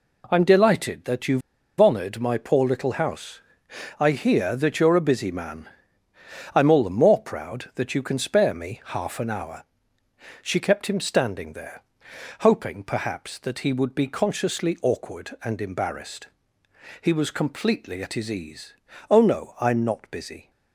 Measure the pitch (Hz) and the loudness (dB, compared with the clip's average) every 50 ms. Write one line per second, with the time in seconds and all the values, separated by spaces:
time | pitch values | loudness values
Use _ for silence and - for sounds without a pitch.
0 | _ _ _ _ - - 180 175 180 196 190 190 214 220 180 - - 123 85 - | _ _ _ _ -4 0 2 2 6 6 8 8 8 6 4 2 -2 -8 -8 -8
1 | _ - 127 123 - - 135 131 - _ _ _ _ _ _ - 208 214 127 98 | _ -6 -4 -4 0 0 0 0 -2 _ _ _ _ _ _ 6 6 6 6 2
2 | 87 98 107 113 120 120 120 113 - - 151 135 131 127 131 - - 131 113 - | -4 -6 -6 -4 -2 -2 -2 -2 0 2 2 2 4 2 0 -2 -2 -4 -2 -2
3 | 165 135 80 - - - - - _ _ _ _ _ _ - - - - - _ | -2 -2 -2 -8 -14 -18 -18 -20 _ _ _ _ _ _ -18 -16 -16 -16 -4 _
4 | 151 151 147 127 - 254 233 127 90 90 117 131 147 151 - - 160 160 170 180 | 0 0 0 2 0 2 2 2 2 0 -2 0 -2 -2 2 4 4 4 4 4
5 | 160 147 131 110 113 95 87 90 82 78 78 80 78 - - _ _ _ _ _ | 4 2 0 0 0 -6 -6 -6 -8 -10 -12 -14 -16 -20 -20 _ _ _ _ _
6 | _ _ _ _ - - - - - - - 156 139 147 160 147 113 92 92 107 | _ _ _ _ -20 -20 -18 -18 -18 0 2 4 6 6 6 4 4 0 2 4
7 | 151 202 214 208 - - - 78 78 82 107 127 - - _ - 156 - - 143 | 6 6 6 4 0 -10 -10 -10 -10 -10 -12 -12 -14 -12 _ -8 -6 -4 -4 -6
8 | 127 - 135 131 - - - 208 208 131 90 85 82 87 117 - - - - 101 | -4 -4 -4 -4 -4 2 2 4 4 4 0 -4 -10 -10 -12 -14 -14 -8 -8 -6
9 | 90 82 - - 120 113 107 98 82 80 80 - - _ _ _ _ _ _ _ | -6 -6 -6 -6 -6 -6 -6 -6 -8 -10 -14 -18 -18 _ _ _ _ _ _ _
10 | _ _ _ _ - - - - _ - - 175 - - 202 - - - 196 185 | _ _ _ _ -20 -20 -20 -14 _ -2 -2 -2 2 2 0 0 0 -4 -4 -4
11 | - - - 180 135 110 95 90 85 78 78 87 80 - - - _ _ _ _ | -4 0 0 0 0 0 -4 -8 -10 -12 -12 -14 -14 -14 -16 -20 _ _ _ _
12 | _ - - - - - - _ - 220 220 - - 104 78 101 98 - - 107 | _ -20 -20 -18 -18 -18 -16 _ 4 4 4 4 -2 -10 -10 -10 -8 -6 -6 -4
13 | - - 87 - _ - - - - 131 127 - - 143 131 127 135 131 - - | -4 -4 -6 -8 _ -16 -18 -10 -10 -8 -8 -4 -2 -2 0 0 -2 -2 0 -4
14 | 139 135 - - 208 208 165 - - 185 - - - 165 180 - - 127 107 - | -4 -4 0 -2 -2 0 0 -2 -4 -4 -4 -2 -4 -4 -4 0 0 0 0 -2
15 | - - 95 85 87 - - _ - 117 110 101 104 95 90 - 98 87 76 71 | -4 -14 -14 -14 -14 -16 -16 _ -6 -6 -4 -4 -6 -6 -4 -6 -4 -4 -6 -10
16 | 71 - - - - _ _ _ _ _ _ _ _ _ _ _ - - - - | -14 -14 -16 -18 -18 _ _ _ _ _ _ _ _ _ _ _ -20 -20 -20 -4
17 | - 170 165 156 147 - - - 151 135 - - - 220 226 - - - 92 92 | -2 0 0 2 -2 -2 -2 -4 -4 -4 -4 -2 0 0 0 0 -6 -12 -10 -10
18 | 95 - - 123 107 110 110 92 82 78 78 - - - _ _ _ _ - - | -8 -6 -6 -8 -6 -6 -6 -8 -8 -12 -16 -18 -20 -20 _ _ _ _ -20 -20
19 | - _ 202 220 233 190 120 80 78 - - - 123 120 120 117 117 117 107 - | 0 _ 6 8 8 6 4 0 -4 -14 -6 0 0 2 2 2 2 0 -2 -4
20 | - _ - 87 - - 78 82 _ _ _ _ _ _ | -8 _ -12 -12 -12 -12 -16 -18 _ _ _ _ _ _